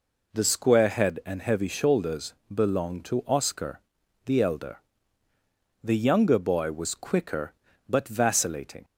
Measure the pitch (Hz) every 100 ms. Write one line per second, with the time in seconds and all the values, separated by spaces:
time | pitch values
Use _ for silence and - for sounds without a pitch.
0 | _ _ _ 110 107 - 131 117 107 107
1 | 98 82 - 95 120 104 95 - 147 135
2 | 82 78 - _ _ 101 104 95 85 90
3 | - 123 - 139 - - 76 - _ _
4 | _ _ - 131 98 76 69 - _ _
5 | _ _ _ _ _ _ _ _ 110 113
6 | 120 190 208 113 90 87 80 78 82 -
7 | - 185 - 78 76 _ _ _ - 107
8 | - 110 117 - 87 76 69 - -